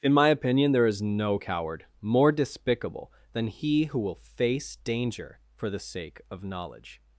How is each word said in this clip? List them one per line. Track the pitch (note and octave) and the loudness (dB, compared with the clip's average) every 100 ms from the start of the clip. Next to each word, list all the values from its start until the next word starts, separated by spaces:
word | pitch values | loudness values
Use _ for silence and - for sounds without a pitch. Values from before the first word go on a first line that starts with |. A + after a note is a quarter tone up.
In | C#3 | 6
my | C#3+ D3+ | 6 6
opinion, | D3 B2+ C3 C#3+ | 4 2 4 4
there | B2+ A#2 | 6 4
is | G2+ | 2
no | G#2 G#2 G#2+ G2+ | -2 0 0 -2
coward | - F2 D#2+ D#2+ - _ | -2 -4 -4 -8 -14 _
more | G#2 B2 D3 | 0 4 4
despicable | D3+ C3+ - - A#2 F2+ - - _ _ | 4 -4 -4 -2 -2 -4 -10 -16 _ _
than | A2+ A2 | -6 -6
he | - D3+ D3+ | -4 -2 0
who | D#3 C#3 | 0 -2
will | G2+ | -4
face | E2+ - - A#2+ C3+ - - | -8 -16 -2 -2 -2 -6 -10
danger | - A#2 A#2+ - C#2 - _ _ | -6 -4 -4 -6 -14 -18 _ _
for | A2 | -6
the | G2 | -6
sake | - F#2 D#2+ - _ | -8 -10 -10 -14 _
of | F#2 | -12
knowledge. | G2 F#2 E2+ A#1 A#1+ - _ | -10 -10 -10 -14 -20 -20 _